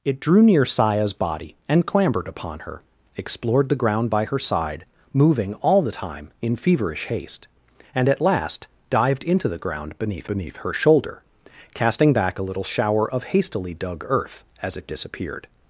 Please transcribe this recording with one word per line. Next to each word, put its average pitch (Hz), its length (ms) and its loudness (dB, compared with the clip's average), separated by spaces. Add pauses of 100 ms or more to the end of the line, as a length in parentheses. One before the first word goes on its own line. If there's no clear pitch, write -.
It 135 160 -2
drew 180 220 6
near 190 240 6
Saya's 107 480 2
body 82 420 -6 (140)
and 165 160 4
clambered 135 420 0
upon 80 320 -10
her, 78 220 -14 (360)
explored 123 520 0
the 147 60 2
ground 113 340 0
by 107 160 0
her 135 140 -4
side, 80 460 -2 (280)
moving 135 420 2
all 175 280 2
the 117 80 -2
time 76 400 -10 (100)
in 120 140 0
feverish 120 500 -2
haste, - 420 -8 (460)
and 127 160 2
at 139 120 0
last 147 440 0 (240)
dived 131 340 2
into 180 240 0
the 82 120 -2
ground 76 400 -6
beneath 104 280 -6
beneath 95 320 -6
her 95 140 -6
shoulder, - 520 2 (500)
casting 127 380 4
back 95 260 0
a 95 60 -4
little 95 180 -6
shower 107 480 0
of 127 140 -4
hastily 92 500 -2
dug 87 320 -8
earth - 380 -4 (180)
as 95 140 -6
it 87 100 -12
disappeared. - 600 -8 (220)